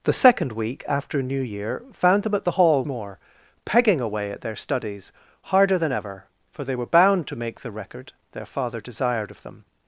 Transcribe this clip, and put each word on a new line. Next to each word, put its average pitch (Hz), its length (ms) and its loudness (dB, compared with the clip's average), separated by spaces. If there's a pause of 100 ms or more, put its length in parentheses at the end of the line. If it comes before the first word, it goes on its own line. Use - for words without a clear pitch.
The - 100 2
second 165 400 4
week 113 360 -4
after 143 320 -2
New 135 200 -2
Year 107 420 -4 (100)
found 190 300 2
them 202 100 -2
at 202 100 -2
the - 140 -2
Hall 160 280 4
more, 110 340 -6 (460)
pegging 214 360 2
away 104 320 -2
at - 80 -10
their 110 160 -6
studies 113 560 -6 (300)
harder 190 360 4
than 151 140 0
ever, 98 320 -6 (280)
for 139 120 -8
they 131 100 -2
were 120 140 -4
bound 185 400 4
to 151 80 -8
make 117 260 -6
the 120 100 -8
record 107 420 -12 (200)
their 113 140 -10
father 120 340 -4
desired 117 500 -2
of - 120 -18
them. 104 220 -16 (220)